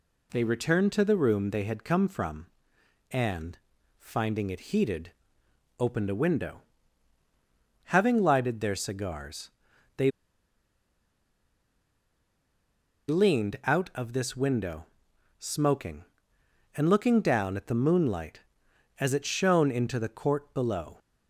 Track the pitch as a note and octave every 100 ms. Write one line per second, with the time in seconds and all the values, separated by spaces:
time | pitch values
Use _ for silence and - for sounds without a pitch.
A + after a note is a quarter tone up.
0 | _ _ _ B2+ A2+ A#2 - E3+ G3+ G#3+
1 | G3+ G#3 B2+ G#2 G2+ G#2+ G2+ G#2+ - F3
2 | F#3+ - F2 D2+ E2 _ _ _ _ _
3 | _ C3 A#2 F2+ E2 - _ _ _ _
4 | - B2 A2 G#2+ G2 F#2 - G#3 D#3+ E2
5 | E2 _ _ _ _ _ _ - B2 A#2+
6 | G2+ G2+ E3 D3 E2+ - _ _ _ _
7 | _ _ _ _ _ _ _ _ - F3+
8 | A3+ A#3 F3 C3+ B2 A2 G#2+ G2 - G2
9 | G2+ D2+ C#2+ - - _ _ _ _ -
10 | C3+ - _ _ _ _ _ _ _ _
11 | _ _ _ _ _ _ _ _ _ _
12 | _ _ _ _ _ _ _ _ _ _
13 | - E3 G#3 C#3 G#2 - - D#3+ F#3 -
14 | A#2 B2+ B2 B2 C#3 B2 F#2 D#2 - _
15 | _ _ _ _ - - D3 C#3 F2 D2+
16 | - _ _ _ _ _ _ - D#3 G3+
17 | B3 A#3 E3+ A#2 F#2+ G2 - A#2 C#3+ F3+
18 | D3 F2+ E2 - _ _ _ _ _ -
19 | C3+ C#3 - - F#3+ F3 C#3+ A#2+ A#2+ B2
20 | A2 - C#3+ C#3+ - C#3 A#2+ F#2+ F2+ -
21 | _ _